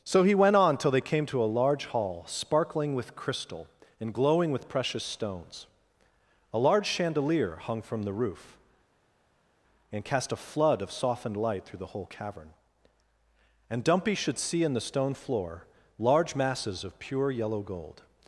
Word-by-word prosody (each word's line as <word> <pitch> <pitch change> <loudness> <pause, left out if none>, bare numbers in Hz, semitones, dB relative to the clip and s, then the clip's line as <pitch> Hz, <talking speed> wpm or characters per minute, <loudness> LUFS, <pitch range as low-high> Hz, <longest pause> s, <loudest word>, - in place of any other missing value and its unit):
So 190 -1 +5
he 200 +2 +6
went 195 +1 +7
on 180 -8 +7
till 145 +3 +2
they 130 -1 +4
came 155 +1 0
to 130 -3 0
a 110 0 +1
large 140 +4 +2
hall 95 -7 -3
sparkling 155 - 0
with 120 -3 -6
crystal, - - -6 0.3
and 110 -1 -7
glowing 155 +7 +4
with 130 -4 -3
precious 125 -4 -2
stones. 95 -7 -7 0.8
A - - -3
large 200 - +5
chandelier 165 -5 +1
hung 115 -2 -6
from 115 +1 -6
the 100 -1 -4
roof, 125 +5 -5 1.3
and 105 0 -7
cast 135 -1 -1
a - - -2
flood 155 0 +1
of - - -8
softened 125 -7 -3
light 110 -4 -2
through - - -15
the - - -11
whole - - -7
cavern, 80 -7 -12 1.2
and 115 +2 -3
Dumpy 180 - +3
should - - -2
see 170 -1 0
in 155 -5 +1
the 115 - 0
stone 135 +2 -1
floor 85 -9 -5 0.3
large 150 +8 +3
masses 130 -8 -2
of 90 -4 -12
pure 135 0 -2
yellow 110 -4 -3
gold. 90 -7 -12
130 Hz, 165 wpm, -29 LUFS, 110-155 Hz, 1.3 s, went